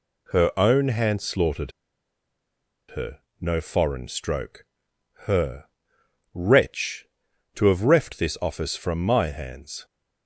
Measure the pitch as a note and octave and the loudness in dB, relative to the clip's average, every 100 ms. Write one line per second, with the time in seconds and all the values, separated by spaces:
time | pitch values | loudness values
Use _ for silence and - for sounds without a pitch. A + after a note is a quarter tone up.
0 | _ _ - F#2 E2+ - G#2 C3+ C#3 A2+ | _ _ -2 2 2 4 4 4 2 0
1 | A2 G#2 - F#2+ E2 D2 C#2+ - _ _ | 0 0 -4 0 0 0 -8 -10 _ _
2 | _ _ _ _ _ _ _ _ _ - | _ _ _ _ _ _ _ _ _ -10
3 | A#1 C2 _ _ E2+ E2 - F#2+ D#2 C2 | -10 -12 _ _ -2 -2 -2 0 0 -2
4 | A#1+ - - D2 A#1 - _ _ _ _ | -8 -8 -4 -4 -6 -16 _ _ _ _
5 | _ _ - F#2+ C#2+ A#1+ - _ _ _ | _ _ -2 0 0 -6 -18 _ _ _
6 | _ _ _ F2+ F2+ C3 A2 - - - | _ _ _ -6 4 4 4 -6 -8 -10
7 | _ _ _ _ _ - G#2 F2+ A2 D#3 | _ _ _ _ _ 2 2 4 4 4
8 | - - E2 - E2+ - D#2 - F#2 E2+ | 2 -4 -4 -2 -6 -4 -8 -6 -4 -2
9 | F#2 A#2+ D#2+ D2 C2 B1+ - - - _ | 2 2 0 -6 -10 -12 -16 -18 -18 _
10 | _ _ | _ _